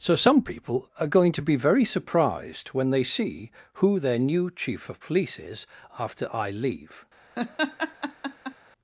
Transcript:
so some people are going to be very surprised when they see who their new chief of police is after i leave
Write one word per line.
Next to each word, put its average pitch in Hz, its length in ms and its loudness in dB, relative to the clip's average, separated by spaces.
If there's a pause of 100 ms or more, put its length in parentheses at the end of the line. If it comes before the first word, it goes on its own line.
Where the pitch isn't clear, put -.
so 175 140 4
some 247 260 6
people - 480 -6 (100)
are 165 60 0
going 175 280 6
to 160 100 -4
be 151 120 4
very 160 300 4
surprised 127 840 -2
when 131 200 0
they 135 140 2
see 127 480 -4 (220)
who 196 260 2
their 127 180 0
new 160 320 0
chief - 400 -8
of - 140 -16
police 170 400 -2
is 90 260 -14 (320)
after - 340 -6
i 107 180 -4
leave 104 540 -8 (1800)